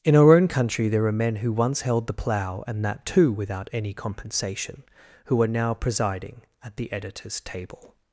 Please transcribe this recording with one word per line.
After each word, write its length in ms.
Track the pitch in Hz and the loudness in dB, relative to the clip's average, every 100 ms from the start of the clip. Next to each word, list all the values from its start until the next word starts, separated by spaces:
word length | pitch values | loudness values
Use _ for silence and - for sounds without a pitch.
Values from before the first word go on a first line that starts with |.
In 120 | - | 6
our 200 | 147 151 | 8 10
own 120 | 165 185 | 8 6
country, 420 | 135 120 - 110 | 0 -2 0 0
there 160 | 107 | 2
are 60 | 110 | 0
men 260 | 107 117 107 | 0 -2 -2
who 140 | 117 | -2
once 300 | 110 120 139 | 0 0 -2
held 260 | 127 117 113 | -2 -2 -2
the 60 | |
plough, 520 | 107 - 107 95 95 - | -6 -2 -2 -4 -8 -8
and 180 | 107 | -4
that 200 | 107 104 | -4 -6
too 280 | - 190 156 | 0 4 4
without 360 | 104 101 95 98 | 2 -6 -8 -6
any 200 | 117 104 | -6 -6
compensation, 880 | 98 110 101 110 - 98 98 - - _ _ - - | -8 -8 -8 -8 -6 -6 -8 -10 -14 _ _ -20 -20
who 160 | - 120 | -2 0
are 60 | 113 | 2
now 260 | 113 117 | 0 -2
presiding 720 | 113 127 107 107 95 - - _ _ | -2 -2 0 -2 -2 -10 -16 _ _
at 140 | 107 101 | -16 -10
the 140 | 117 | -8
editor's 480 | 104 101 - - - | -8 -10 -12 -12 -12
table. 540 | - 92 92 - - _ _ | -10 -12 -12 -16 -20 _ _